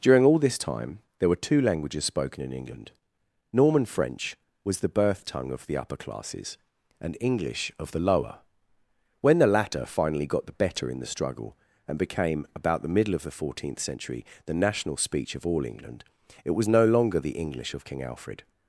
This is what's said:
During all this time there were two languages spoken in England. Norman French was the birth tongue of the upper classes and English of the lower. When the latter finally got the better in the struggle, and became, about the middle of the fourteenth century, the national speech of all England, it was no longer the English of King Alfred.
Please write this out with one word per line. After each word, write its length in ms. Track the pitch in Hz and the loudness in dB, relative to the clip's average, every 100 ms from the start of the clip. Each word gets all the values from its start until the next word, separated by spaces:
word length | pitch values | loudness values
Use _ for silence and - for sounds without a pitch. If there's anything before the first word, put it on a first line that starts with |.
During 240 | 127 131 | 8 8
all 140 | 135 160 | 8 6
this 180 | 139 - | 2 0
time 440 | - 58 60 95 _ _ | -6 -6 -8 -10 _ _
there 100 | 87 | 2
were 200 | 87 - | 2 2
two 120 | 147 | 2
languages 460 | 123 82 73 78 - | 4 0 -2 -4 -2
spoken 360 | - 69 - | -2 -4 -6
in 120 | 65 | -8
England. 380 | 65 65 60 53 _ _ _ _ _ _ | -8 -10 -14 -18 _ _ _ _ _ _
Norman 320 | 120 151 151 | 4 6 6
French 540 | 113 - 65 64 - - _ _ | 0 -2 -2 -4 -10 -12 _ _
was 160 | 101 95 | -6 -2
the 160 | 95 107 | 0 2
birth 300 | 104 95 - | 2 0 -6
tongue 260 | 71 65 | -8 -6
of 140 | 64 - | -8 -4
the 100 | 71 | -6
upper 220 | 67 71 | -6 -10
classes 600 | - 50 - 50 - - _ _ _ _ | -10 -12 -10 -12 -12 -16 _ _ _ _
and 160 | 85 80 | -10 -4
English 520 | 123 123 71 55 - - | -2 -2 -4 -6 -10 -10
of 140 | 76 | -8
the 80 | 82 | -2
lower. 400 | 90 87 57 - _ _ _ _ _ _ _ _ | 2 2 0 -12 _ _ _ _ _ _ _ _
When 200 | 139 170 | 4 6
the 140 | 123 | 6
latter 300 | 104 104 78 | 4 0 -6
finally 420 | 60 - 78 76 73 | -4 0 0 0 0
got 200 | - - | -2 -4
the 140 | - | -2
better 300 | 92 - 64 | 0 0 -6
in 100 | 64 | -6
the 60 | 64 | -8
struggle, 520 | - 67 60 55 - _ _ - | -4 -4 -4 -12 -14 _ _ -8
and 100 | 76 | -4
became, 480 | 90 - 85 78 71 | -2 0 0 0 -6
about 300 | - 82 82 | -4 -2 0
the 120 | 78 95 | 0 2
middle 200 | 107 90 | 2 -2
of 80 | |
the 80 | 82 | -6
fourteenth 480 | - 73 - 73 62 | -6 -8 -6 -8 -6
century, 440 | - 67 - 62 - - - | -8 -8 -8 -10 -12 -18 -4
the 80 | |
national 420 | 82 101 107 - 69 | 0 0 0 -6 -4
speech 380 | - 76 62 | -2 -4 -4
of 120 | 65 85 | -6 -2
all 200 | 82 62 | -2 -2
England, 380 | 52 - 60 - _ _ - | -8 -16 -16 -20 _ _ -10
it 80 | - | -2
was 160 | 85 107 | 0 4
no 180 | 113 113 | 6 6
longer 340 | 117 117 85 | 6 4 0
the 180 | 73 - | -2 -4
English 360 | 78 65 58 | -6 -6 -10
of 100 | 69 | -10
King 180 | - 67 | -10 -8
Alfred. 420 | 64 60 - 53 _ _ | -8 -10 -12 -14 _ _